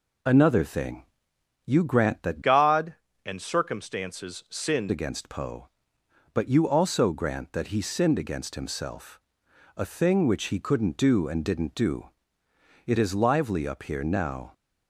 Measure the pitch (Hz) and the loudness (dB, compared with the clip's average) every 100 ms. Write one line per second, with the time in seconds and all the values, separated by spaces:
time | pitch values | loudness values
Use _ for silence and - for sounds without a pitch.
0 | _ _ 131 131 156 117 71 - 65 62 | _ _ 4 6 8 4 0 -4 -6 -8
1 | - _ _ _ _ _ - 143 156 123 | -16 _ _ _ _ _ 0 0 4 4
2 | 107 - - 78 131 135 151 156 165 - | 2 0 -6 -2 2 4 6 2 -2 -14
3 | _ _ - 95 - 170 165 110 - 104 | _ _ -12 -10 -2 -2 -2 -6 -6 -8
4 | 92 - 92 90 _ - - 147 101 85 | -8 -10 -12 -14 _ -8 -2 -2 -2 -4
5 | 76 62 - - 65 60 - _ _ _ | -4 -8 -10 -8 -8 -10 -16 _ _ _
6 | _ _ _ 117 107 139 160 147 185 - | _ _ _ -4 2 2 4 2 2 2
7 | 113 78 82 67 65 85 82 104 - - | 0 0 -4 -4 -8 -8 -4 -4 -4 0
8 | 175 110 73 71 - - 67 - 69 58 | 2 2 -2 -8 -8 -10 -8 -8 -8 -10
9 | - - _ _ _ _ - - 98 - | -18 -20 _ _ _ _ -18 -8 -8 0
10 | 170 196 151 95 - 95 - 139 101 - | 2 4 2 0 -2 -4 0 0 0 2
11 | 135 117 73 82 78 92 78 - 107 64 | 4 4 2 -2 -2 -2 -4 0 -2 -2
12 | - _ _ _ _ _ _ _ - 117 | -10 _ _ _ _ _ _ _ -2 0
13 | 101 98 113 151 127 87 69 67 - 71 | 2 2 2 2 0 -2 -2 -8 -6 -4
14 | 76 98 78 65 64 _ _ _ | -2 -2 -2 -6 -14 _ _ _